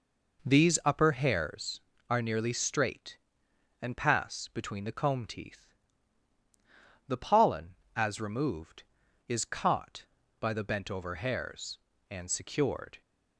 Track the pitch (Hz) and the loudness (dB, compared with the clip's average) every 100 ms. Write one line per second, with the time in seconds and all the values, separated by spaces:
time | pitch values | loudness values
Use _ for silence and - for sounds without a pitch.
0 | _ _ _ _ 131 139 170 160 147 - | _ _ _ _ 4 6 8 4 0 4
1 | 156 127 139 92 78 - - - _ _ | 4 4 2 2 -2 -6 -10 -10 _ _
2 | _ 120 113 110 117 120 - - 127 - | _ 0 2 0 0 -2 -2 0 0 -2
3 | - - _ _ _ _ _ _ 123 - | -18 -20 _ _ _ _ _ _ -8 0
4 | 151 127 - - - - - 101 104 - | 2 2 0 -12 -8 -8 -6 -6 -6 -2
5 | 147 131 113 - - - _ _ _ _ | 0 0 -6 -12 -14 -16 _ _ _ _
6 | _ _ _ _ _ _ _ - - _ | _ _ _ _ _ _ _ -20 -20 _
7 | - 127 - 214 202 82 85 - _ - | -8 -8 4 6 6 2 -8 -20 _ -2
8 | 107 104 107 110 147 80 82 - _ _ | -2 -2 -6 -2 -2 -4 -10 -20 _ _
9 | _ _ - 117 - - 185 131 - - | _ _ -4 -4 -2 0 2 0 -2 -20
10 | - _ _ _ 110 110 104 104 95 95 | -20 _ _ _ -2 -2 -2 -4 -4 -6
11 | 87 87 117 107 73 - - - _ _ | -6 -6 -4 -2 -4 -10 -12 -14 _ _
12 | _ 92 87 - - - 135 80 - - | _ -12 -6 -8 -4 0 0 0 -10 -18
13 | _ _ _ | _ _ _